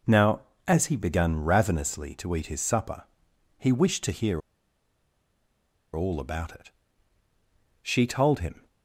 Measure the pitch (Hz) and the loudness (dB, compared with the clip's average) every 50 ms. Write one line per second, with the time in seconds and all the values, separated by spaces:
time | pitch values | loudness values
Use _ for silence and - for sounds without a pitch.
0 | _ - 113 104 104 107 - - - _ _ _ _ - 180 165 - - 156 107 | _ 6 6 6 6 6 2 -2 -8 _ _ _ _ 2 2 2 2 0 -4 -2
1 | 92 87 78 90 85 82 80 78 76 80 90 107 110 92 87 78 71 - - 78 | -2 0 2 2 2 2 0 0 2 4 4 4 4 2 0 -2 -2 -6 -8 -8
2 | 73 73 - - - 90 87 80 80 - 78 76 - - 117 110 - - 78 - | -12 -12 -12 -10 -6 -4 -4 -4 -4 -6 -8 -6 -4 -2 -2 -2 -4 -6 -12 -14
3 | - _ _ _ _ _ _ _ _ _ _ _ - 131 127 120 180 196 - - | -14 _ _ _ _ _ _ _ _ _ _ _ 0 0 2 2 2 0 0 -4
4 | - - 87 - 113 107 90 78 _ _ _ _ _ _ _ _ _ _ _ _ | -6 -6 -4 -2 -2 -2 -2 -2 _ _ _ _ _ _ _ _ _ _ _ _
5 | _ _ _ _ _ _ _ _ _ _ _ _ _ _ _ _ _ _ - 80 | _ _ _ _ _ _ _ _ _ _ _ _ _ _ _ _ _ _ -6 -4
6 | 90 95 87 73 67 65 78 82 80 - - - - - _ _ _ _ _ _ | -4 -4 -4 -6 -6 -6 -6 -6 -6 -8 -12 -18 -20 -20 _ _ _ _ _ _
7 | _ _ _ _ _ _ _ _ _ _ _ _ _ _ _ _ _ - - 127 | _ _ _ _ _ _ _ _ _ _ _ _ _ _ _ _ _ -2 0 0
8 | 123 117 - 135 139 151 143 - 85 67 - - _ _ _ _ | 0 0 2 2 2 2 2 0 -2 -8 -8 -12 _ _ _ _